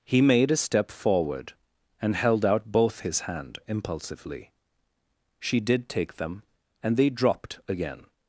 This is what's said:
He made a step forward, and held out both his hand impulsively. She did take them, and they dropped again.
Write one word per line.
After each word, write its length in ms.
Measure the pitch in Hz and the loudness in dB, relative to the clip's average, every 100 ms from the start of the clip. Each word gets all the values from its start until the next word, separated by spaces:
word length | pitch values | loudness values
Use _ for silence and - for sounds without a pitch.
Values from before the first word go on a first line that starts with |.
He 180 | - 127 | 2 4
made 300 | 139 120 135 | 6 6 4
a 60 | 156 | 0
step 340 | - 110 104 | 0 0 0
forward, 600 | - 113 92 76 67 62 _ _ _ _ _ | -2 2 2 0 -6 -10 _ _ _ _ _
and 140 | 107 | -4
held 280 | 101 120 113 | 0 2 2
out 280 | 101 107 110 | 2 0 0
both 300 | 110 113 - | 2 2 -2
his 220 | 90 - | -6 -6
hand 380 | - 85 65 - - | -6 -10 -10 -16 -8
impulsively. 840 | 107 95 80 - 69 76 69 53 _ _ _ _ _ _ _ _ _ | -6 -4 -8 -10 -14 -12 -14 -14 _ _ _ _ _ _ _ _ _
She 220 | - 120 | -2 0
did 280 | 110 127 123 | 2 0 0
take 280 | 107 85 - | -4 -4 -6
them, 280 | 80 95 _ _ _ _ | -8 -8 _ _ _ _
and 140 | 110 117 | 0 2
they 140 | 139 | 2
dropped 500 | 120 123 - - - - | 4 0 0 -8 -16 -8
again. 380 | 92 78 65 - _ | -6 -6 -8 -18 _